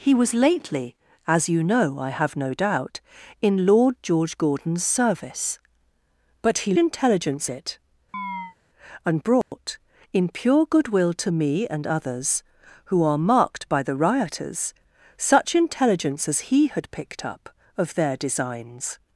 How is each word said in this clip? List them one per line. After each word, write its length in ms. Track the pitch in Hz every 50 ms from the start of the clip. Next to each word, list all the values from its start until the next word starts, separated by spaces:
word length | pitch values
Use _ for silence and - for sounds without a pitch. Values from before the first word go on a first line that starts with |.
He 140 | - 277 277
was 180 | 240 247 226 -
lately 600 | 233 254 302 359 302 - - 156 135 127 120 _ _ _ _ _ _ _
(as 200 | - 160 170 -
you 140 | - 170 165
know, 380 | 160 170 220 254 202 143 135 139
I 100 | 131 135
have 260 | 131 - 156 147 -
no 200 | 143 139 131 131
doubt) 460 | - 190 208 185 135 131 - - - _ _ - - - - - _
in 280 | - 208 196 190 185
Lord 300 | 185 208 226 247 269 247 _
George 340 | - - 170 160 165 160 -
Gordon's 480 | - 160 151 143 139 - 165 165 175 -
service; 760 | - - - 247 233 185 - - 127 - - - - - _ _ _ _ _ _ _ _ _ _ _ _ _ _ _ _ _
but 240 | - 226 220 - -
he 80 | 208 185
intelligence 720 | 339 339 320 - - - 254 214 185 - 160 139 143 - -
it, 280 | 123 135 _ - - _ _ _ _ _ _ _ - 202 202 - - 185 180 175 _ _ _ _ _ _ - - - - _
and 200 | 180 160 156 -
brought, 560 | 220 247 254 - _ - _ _ - - - _ _ _ _ - _ -
in 160 | 196 180 175
pure 380 | - - - 240 269 302 320
goodwill 460 | _ - 311 294 - 208 190 180 175 170
to 180 | - - 208
me 340 | 170 160 156 143 139 180 -
and 220 | - 156 151 147
others, 560 | - 160 160 - 131 123 123 131 - - - _ _ _ _ _ - - - _ - 190
who 80 | 175
are 160 | 165 156 147
marked 500 | 147 160 196 254 247 - - - - -
by 140 | _ 156 139
the 140 | 131 - 135
rioters, 800 | 135 156 180 240 277 220 156 - - - 143 170 - - - _ _ _ _ _ _ _ - _
such 380 | - - - 277 285 - - -
intelligence 720 | 339 339 311 - - 262 240 196 170 - 147 139 147 -
as 240 | - 147 - - - 262
he 140 | 277 302
had 240 | 269 - 165 - -
picked 340 | - - - _ - - -
up, 240 | 123 92 - _ - _ _ _ _ _
of 180 | - 180 - -
their 200 | - 160 143 131
designs. 840 | 127 - 131 - - 131 123 120 120 113 117 120 123 - - - _ _ _ _